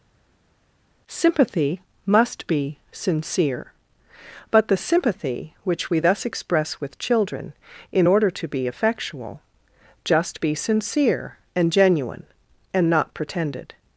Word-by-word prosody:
Sympathy 195 - +1 0.2
must 220 +4 +3
be 145 -2 -1
Sincere. 155 -5 -2 0.8
But 220 0 +5
the 195 - +3
sympathy 185 - -1
which 175 -3 -2
we 165 -2 +2
thus 175 +5 +2
express 160 -9 -2
with 140 -1 -8
children, 215 -10 -1 0.4
in 180 -2 +4
order 200 +2 +5
to 175 -2 -7
be 130 -3 -3
effectual, 220 - -3 0.6
just 165 +1 +1
be 150 -1 0
sincere 220 - 0 0.2
and 170 -2 +2
genuine, 180 -9 +3 0.5
and 170 -3 +3
not 155 -2 +1
pretended. 155 -3 -5
175 Hz, 110 wpm, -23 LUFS, 155-210 Hz, 0.8 s, But